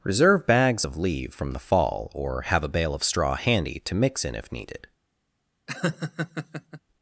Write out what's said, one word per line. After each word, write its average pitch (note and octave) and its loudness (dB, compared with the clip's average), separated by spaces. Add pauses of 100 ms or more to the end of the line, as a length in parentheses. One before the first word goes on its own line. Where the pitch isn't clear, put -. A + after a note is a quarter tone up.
Reserve D#3+ 4
bags B2 4
of C#2 -4
leave D#2 -2
from C#2 -4
the C2 -6
fall A1 0
or C#2 -4
have E2+ 0
a D2+ -4
bale E2 0
of C#2+ -4
straw C#2 0
handy D#2+ 0
to - -4
mix C3 0
in B1+ -4
if A1 -10
needed. - -12 (2250)